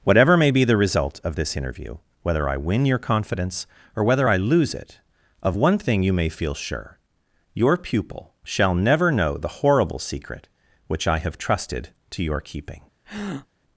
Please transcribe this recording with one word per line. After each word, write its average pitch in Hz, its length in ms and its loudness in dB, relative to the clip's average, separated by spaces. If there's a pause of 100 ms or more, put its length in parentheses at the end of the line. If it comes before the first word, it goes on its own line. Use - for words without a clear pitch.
Whatever 127 320 6
may 156 140 4
be 131 140 4
the 117 140 4
result 85 460 0
of 80 120 -4
this 78 200 -4
interview 64 420 -8 (260)
whether 78 260 0
I 69 80 -2
win 95 300 0
your 131 100 2
confidence 92 680 -4 (280)
or 107 80 0
whether 127 260 2
I 98 100 2
lose 131 360 2
it - 260 -14 (440)
of 95 140 0
one 175 240 2
thing 98 240 0
you 95 100 2
may 82 160 2
feel 78 240 -4
sure: - 460 -10 (520)
your 135 260 2
pupil - 560 -6 (100)
shall 95 320 0
never 147 340 2
know 87 280 0
the - 220 -8
horrible 135 380 2
secret - 480 -12 (400)
which - 220 -4
I 82 100 0
have 80 180 -6
trusted - 540 -6 (220)
to - 100 -8
your 76 180 -2
keeping. - 420 -14 (960)